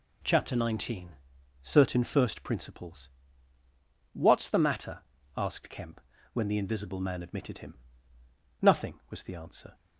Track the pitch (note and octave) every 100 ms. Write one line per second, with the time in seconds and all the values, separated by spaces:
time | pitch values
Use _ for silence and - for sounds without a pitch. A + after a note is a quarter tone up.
0 | _ _ - D#3+ - B2 A#2 A2 - G2+
1 | F2+ - - - - _ - D3+ C3 B2
2 | A#2+ C#3+ B2 - - G#2+ - - F2 -
3 | - _ _ _ _ _ _ _ _ _
4 | _ - E3+ A#3+ - F#3+ D3+ - - E2
5 | _ _ _ - G2 - - - E2 -
6 | _ _ _ B2 G#2 G#2 G2 G#2+ G2 F#2
7 | F#2 F2+ E2+ G2 - - D#2+ - - -
8 | _ - - _ _ _ G3 - F2+ -
9 | _ - - F2 E2 - - - _